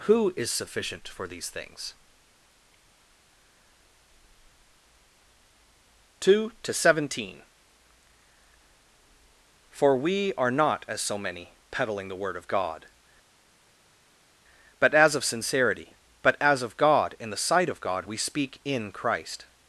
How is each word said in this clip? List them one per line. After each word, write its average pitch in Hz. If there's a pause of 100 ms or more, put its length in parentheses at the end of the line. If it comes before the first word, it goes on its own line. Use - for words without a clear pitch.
Who 214
is 117
sufficient -
for 95
these 87
things? - (4000)
Two 214 (100)
to 117
seventeen 143 (2250)
For 139
we 190
are 123
not 135
as 107
so 104
many, 87 (160)
peddling 104
the 95
word 92
of 87
God. 85 (1900)
But 131
as 151
of 123
sincerity, 113 (260)
but 135
as 143
of 113
God, 139
in 113
the 101
sight 170
of 110
God, 92
we 107
speak -
in 120
Christ. - (220)